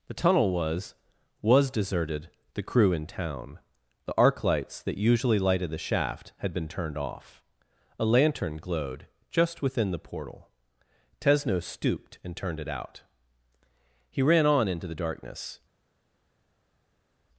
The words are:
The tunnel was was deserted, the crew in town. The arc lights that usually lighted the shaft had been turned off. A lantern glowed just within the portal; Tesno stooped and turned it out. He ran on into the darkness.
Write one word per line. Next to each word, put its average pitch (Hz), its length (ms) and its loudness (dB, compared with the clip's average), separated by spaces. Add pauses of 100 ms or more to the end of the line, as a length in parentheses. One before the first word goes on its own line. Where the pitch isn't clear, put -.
The 113 60 -10
tunnel 160 380 4
was 85 440 -2 (480)
was 127 280 6
deserted, 82 580 -2 (240)
the 98 100 -6
crew 104 300 4
in 78 140 -4
town. 73 520 -8 (460)
The - 120 -6
arc 135 260 4
lights 80 400 0
that 92 140 -4
usually 113 420 2
lighted 92 320 0
the 78 60 -4
shaft 78 600 -4
had 95 160 -4
been 82 140 -4
turned 78 300 -6
off. - 460 -8 (560)
A 117 60 0
lantern 113 520 2
glowed 76 500 -6 (220)
just - 320 0
within 113 300 0
the 87 80 -4
portal; - 500 -12 (680)
Tesno 143 420 2
stooped - 640 -4
and 87 120 -8
turned 85 240 -6
it 73 80 -8
out. 69 360 -10 (1040)
He - 140 -4
ran 156 240 4
on 139 200 2
into 87 200 -4
the 82 80 -6
darkness. - 640 -8 (1800)